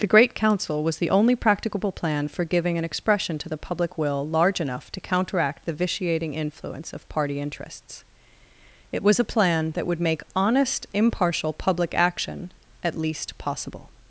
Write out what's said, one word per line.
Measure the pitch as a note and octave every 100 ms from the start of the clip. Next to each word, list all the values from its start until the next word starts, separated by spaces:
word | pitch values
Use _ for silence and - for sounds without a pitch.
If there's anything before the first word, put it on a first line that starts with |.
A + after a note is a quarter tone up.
The | G3
Great | G#3 -
Council | - G#3+ G#3 - D3+
was | D#3 -
the | E3
only | G3 A3+
practicable | B3 A3+ G3+ A3 F#3+ G3+
plan | - E3 D3 D3
for | -
giving | E3+ F3 E3+
an | E3+
expression | E3 - - G#3 - D#3
to | D#3+
the | G3+
public | - E3+ E3+ -
will | D3 C#3 D3+
large | D#3+ F3+ F#3+
enough | C#3+ B2+ -
to | -
counteract | - F3+ F3+ F#3 C#3+ - -
the |
vitiating | D3+ F3+ - F3 E3 D#3+
influence | D#3 D3+ - - C#3 -
of | - -
party | - D3 C#3+
interests: | C#3+ - - - - - - _ - - - - - - -
it | F3+
was | F#3+ G#3
a | A3+
plan | A#3 F#3 E3 D#3+
that | D#3+
would | - E3
make | E3+ D#3+ -
honest | F#3+ G3 B3+ C4+ - -
impartial | G3+ A3+ - F3 - D#3
public | - - F3 F3
action | - F3+ - - D3 F3 - - -
at | F3 -
least | D#3+ D#3 - -
possible. | - C#3 - F2+ - - -